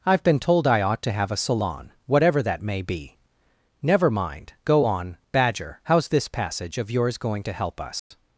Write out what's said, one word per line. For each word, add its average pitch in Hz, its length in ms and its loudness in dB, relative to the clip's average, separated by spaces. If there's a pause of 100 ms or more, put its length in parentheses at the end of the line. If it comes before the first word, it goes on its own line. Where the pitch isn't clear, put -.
I've 185 200 4
been 151 160 4
told 170 260 2
I 117 160 4
ought 101 220 0
to 120 80 -2
have 101 200 -2
a 104 60 -4
salon, 104 540 -4 (160)
whatever 143 340 4
that 101 220 -4
may 98 180 -4
be. 87 360 -8 (680)
Never 175 260 4
mind. 92 440 -4 (120)
Go 151 180 4
on, 90 340 -2 (140)
Badger. 123 520 -2
How's 165 240 2
this - 220 0
passage 90 500 -6
of 107 120 -6
yours 120 260 0
going 107 280 -4
to 101 80 -4
help 85 280 -6
us?" - 340 -12 (220)